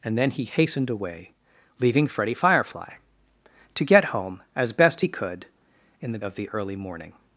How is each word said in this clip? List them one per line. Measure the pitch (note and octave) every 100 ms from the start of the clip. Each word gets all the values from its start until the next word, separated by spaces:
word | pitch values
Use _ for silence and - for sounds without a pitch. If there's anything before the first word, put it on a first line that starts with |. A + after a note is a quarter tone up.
And | A2+ A2
then | C3+
he | C#3
hastened | A2+ - D#3+ C#3+ B2+
away, | A2 F#2+ E2+ F#2 _ _ _ _ _
leaving | B2 B2 D3+
Freddie | - G#2+
Firefly | A#2+ F3+ E3 - - - - _ _ _ _ _ _ _
to | -
get | C#3 G3
home | - G#2+ F#2 F#2 _
as | - A#2+
best | A2 E3 -
he | F3+
could | - F#2+ F2+ - _ _ _ _ _
in | B2
the | A2
of | G2+
the | G2 G2+
early | G#2+ G2
morning. | G2 F#2+ E2+ E2 _ _